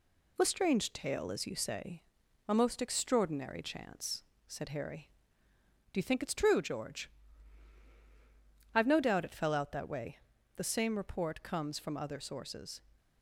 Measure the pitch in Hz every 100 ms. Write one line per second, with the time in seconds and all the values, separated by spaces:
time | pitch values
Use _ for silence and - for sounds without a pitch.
0 | _ _ _ - 370 - 370 240 - -
1 | 139 131 87 101 - - - 104 - 170
2 | _ _ _ _ - 214 240 - 247 -
3 | - 247 180 143 131 82 - - - -
4 | - - _ _ _ - 143 147 143 151
5 | - _ _ _ _ _ _ _ _ -
6 | - 254 - - 427 302 - 120 110 -
7 | - - - - - - - - - -
8 | - - - - - _ - 226 226 311
9 | 254 190 165 - 160 147 143 147 - 127
10 | 117 - - _ _ - 180 - 226 214
11 | 190 - 160 156 - 175 151 151 - 143
12 | 143 143 - 135 - - - - - _
13 | _ _